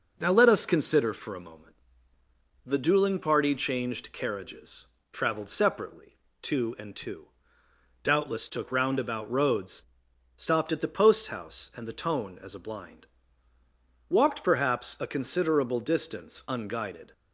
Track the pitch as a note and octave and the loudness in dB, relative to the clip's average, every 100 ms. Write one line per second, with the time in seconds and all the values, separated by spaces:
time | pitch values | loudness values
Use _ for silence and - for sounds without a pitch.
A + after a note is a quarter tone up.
0 | _ _ E3+ G3 A#3+ G#3 - E3 - D3+ | _ _ 2 8 8 8 6 4 4 4
1 | A#2 G2+ - F#2 E2+ D#2+ D2+ _ _ _ | 2 -4 -8 -10 -12 -18 -20 _ _ _
2 | _ _ _ _ _ _ B2+ C#3 C#3 G3 | _ _ _ _ _ _ -4 -2 4 4
3 | G3 F#3+ D#3 D3+ D3 C#3 - B2+ B2 A#2 | 4 0 2 2 2 0 -2 -2 -2 -6
4 | - - B2 G2+ F#2 - - - - _ | -10 -6 -6 -6 -10 -14 -12 -12 -14 _
5 | _ - B2 G#2 G2+ - G3+ - G2+ - | _ -4 -4 -2 -4 2 2 0 -12 -14
6 | - _ _ _ - C#3 A#2 B2 G#2+ - | -20 _ _ _ -2 0 -2 -4 -8 -8
7 | A#2+ E2+ - _ _ _ _ _ _ _ | -8 -10 -14 _ _ _ _ _ _ _
8 | - D3+ C#3+ A2+ - B2 - B2+ C3 C3 | 0 0 -2 -6 -4 -6 -4 -2 0 -2
9 | A2+ A2+ G#2+ B2+ C#3+ A2 F#2+ - _ _ | -4 -6 -4 0 2 0 -4 -10 _ _
10 | _ _ _ - - D#3+ - D3+ D3+ - | _ _ _ -10 0 0 0 -4 -4 6
11 | G#3+ G3+ - F#2+ D#2+ - - - A2+ A2 | 6 6 0 -8 -10 -12 -12 -10 -8 -4
12 | E3 D3+ G2 F2+ F#2+ G2 G#2 G#2+ F2 D#2+ | -2 -2 -4 -10 -14 -12 -10 -10 -12 -20
13 | - _ _ _ _ _ _ _ _ _ | -20 _ _ _ _ _ _ _ _ _
14 | _ F#3 D4 - - C3 C3+ A#2+ - - | _ 4 4 2 0 2 2 0 -4 -6
15 | C3 C#3+ B2+ F3+ D#3+ D#3 B2 B2 A2+ D#3+ | -6 -2 0 2 2 2 2 -2 0 0
16 | - G2+ F2 - - B2+ G#2 A#2 G#2+ E2 | 0 -6 -8 -10 -6 -6 -4 -6 -6 -10
17 | D#2+ _ _ | -18 _ _